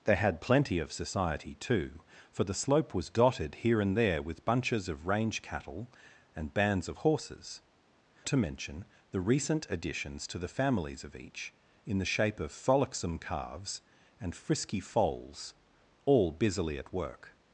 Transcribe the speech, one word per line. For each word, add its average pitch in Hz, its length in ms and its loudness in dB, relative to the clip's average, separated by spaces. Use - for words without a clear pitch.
They 104 100 6
had 90 260 2
plenty 123 380 4
of 76 120 -4
society, 80 640 -2
too, 76 460 -2
for - 120 -2
the 92 120 0
slope 143 380 2
was 87 160 -2
dotted 113 460 2
here 113 240 4
and 98 160 4
there 98 260 4
with 80 240 -8
bunches 113 440 0
of 76 160 -6
range 104 360 0
cattle 78 500 -10
and 78 180 -6
bands 101 360 4
of 76 100 -10
horses, - 640 -2
to 143 100 2
mention 76 480 -2
the 98 80 0
recent 143 500 2
additions 80 580 -6
to - 120 -8
the 87 80 -4
families 92 560 0
of 73 120 -16
each - 380 -14
in 98 140 0
the 92 60 0
shape 107 340 0
of 78 120 -4
frolicsome 123 680 0
calves 76 600 -8
and 90 160 -6
frisky - 440 -2
foals, 71 760 -2
all 110 260 6
busily 85 460 0
at - 140 -12
work. 78 440 -8